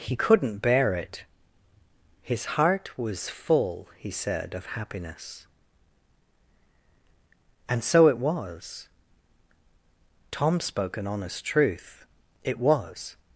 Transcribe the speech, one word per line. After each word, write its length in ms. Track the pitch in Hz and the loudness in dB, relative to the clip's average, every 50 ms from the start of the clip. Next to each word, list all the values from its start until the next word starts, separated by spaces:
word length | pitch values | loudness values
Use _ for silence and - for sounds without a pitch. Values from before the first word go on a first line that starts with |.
He 140 | - - 131 | -4 -4 -4
couldn't 500 | - - - 220 196 151 113 104 104 | -2 4 4 4 4 4 -4 -4 0
bear 320 | - 120 123 135 135 107 92 | 2 2 4 4 4 2 0
it. 300 | 87 80 - - - - _ _ _ _ _ _ _ _ _ _ _ _ _ _ _ _ _ _ _ | -2 -4 -8 -12 -16 -18 _ _ _ _ _ _ _ _ _ _ _ _ _ _ _ _ _ _ _
His 220 | _ - 120 110 - - - | _ -4 -4 -4 -4 -6 0
heart 340 | - 151 175 190 190 - - - - | 2 4 4 2 0 -4 -12 -8 -6
was 320 | 120 110 98 85 - - | -4 -4 -4 -6 -8 -10
full, 580 | - - - - 160 143 110 92 85 90 90 - - | -12 -14 2 2 4 4 4 0 -4 -8 -12 -18 -20
he 140 | - - 101 | -10 -10 -8
said, 420 | - - - 107 92 82 85 87 90 | -8 -6 -4 -2 -2 -2 -4 -6 -8
of 140 | 90 - | -10 -8
happiness. 800 | - - 110 107 - - 95 87 82 78 - - - - - - _ _ _ _ _ _ _ _ _ _ _ _ _ _ _ _ _ _ _ _ _ _ _ _ _ _ _ _ _ _ _ _ _ _ _ _ _ _ _ _ _ _ _ _ | -8 -8 -8 -8 -6 -8 -8 -8 -10 -12 -14 -16 -16 -16 -18 -20 _ _ _ _ _ _ _ _ _ _ _ _ _ _ _ _ _ _ _ _ _ _ _ _ _ _ _ _ _ _ _ _ _ _ _ _ _ _ _ _ _ _ _ _
And 160 | - 123 120 - | -2 -2 -2 0
so 240 | - - 165 165 | 4 8 8 8
it 120 | 151 123 113 | 8 8 4
was. 720 | 123 147 175 165 104 92 82 78 - - - - - _ _ _ _ _ _ _ _ _ _ _ _ _ _ _ _ _ _ _ _ _ _ _ _ _ _ _ _ _ | 0 -2 -2 -2 -6 -8 -10 -12 -14 -16 -16 -16 -18 _ _ _ _ _ _ _ _ _ _ _ _ _ _ _ _ _ _ _ _ _ _ _ _ _ _ _ _ _
Tom 300 | - - 143 156 180 170 | -4 0 0 0 0 0
spoke 380 | - - - - 98 90 - 110 | -2 -4 -2 -2 -4 -2 -4 -6
an 80 | 98 | -6
honest 360 | 101 104 101 101 90 - - - | -4 -4 -4 -6 -8 -10 -10 -10
truth. 640 | - - 156 147 110 87 - - - - - - _ _ _ _ _ _ _ _ | 0 2 4 4 4 2 -4 -12 -20 -20 -20 -20 _ _ _ _ _ _ _ _
It 160 | 135 123 113 | -6 -4 0
was. 580 | 120 139 156 131 87 87 78 - - - - _ _ _ _ | 2 2 2 2 0 -8 -14 -14 -16 -16 -16 _ _ _ _